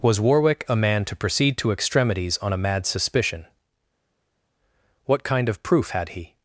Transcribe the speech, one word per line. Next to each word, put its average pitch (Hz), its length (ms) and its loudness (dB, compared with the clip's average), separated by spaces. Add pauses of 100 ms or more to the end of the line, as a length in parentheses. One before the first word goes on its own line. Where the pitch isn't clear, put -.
Was 110 160 4
Warwick 151 480 2
a 123 80 0
man 107 300 2
to - 100 -8
proceed 139 440 0
to 113 120 0
extremities 98 680 0
on 101 140 -2
a 92 40 -2
mad 98 300 -2
suspicion? - 580 -2 (1600)
What 135 180 2
kind 127 240 0
of 110 140 -4
proof - 300 0
had 87 200 -4
he? 85 220 -14 (120)